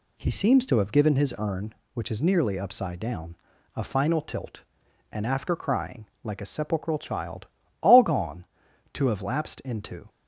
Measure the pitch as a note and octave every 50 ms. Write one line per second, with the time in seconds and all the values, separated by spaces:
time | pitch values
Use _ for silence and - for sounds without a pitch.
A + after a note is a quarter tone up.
0 | _ _ _ _ - C#3 - - - G#3+ C4 C4+ B3+ - C#3 A2 G2 - - D3
1 | C#3+ D#3 C#3+ C3+ D3 C3+ - - G#2+ G#2 F#2+ F#2 G2+ A2 - _ _ _ _ A#2+
2 | A2+ - A2+ G#2+ C3+ F3+ G3 F3+ C3+ G#2+ G2 F2+ G2 G2 - - G2+ F2+ F2+ F2
3 | G#2 A#2 A#2+ E2+ D#2+ E2 E2 _ _ _ _ _ _ _ _ A#2+ G#2 - - C3
4 | C#3+ D#3 E3 D#3+ - - - G2+ - - - - - _ _ _ _ _ _ _
5 | _ _ - A2 G#2 A#2 C3+ C#3 - - F3 E3 - - B2+ F#2+ E2 E2+ - G#2+
6 | G#2+ _ _ _ - A2 G2 - G#2 - - - D3+ - E3 D#3 - - D#3 D3
7 | - - - F2 E2+ E2+ E2+ - - - _ _ _ _ _ _ - E3+ A#3 B3+
8 | G#3+ F3+ D3 A2 E2+ D#2 C#2+ F2+ F2+ _ _ _ _ _ _ _ _ _ _ -
9 | C#3 B2+ G#2+ F#2+ F#2+ F#2+ A#2+ D3 D3+ - - - - C3+ A#2 G#2+ G2 - F#2+ E2+
10 | E2 - _ _ _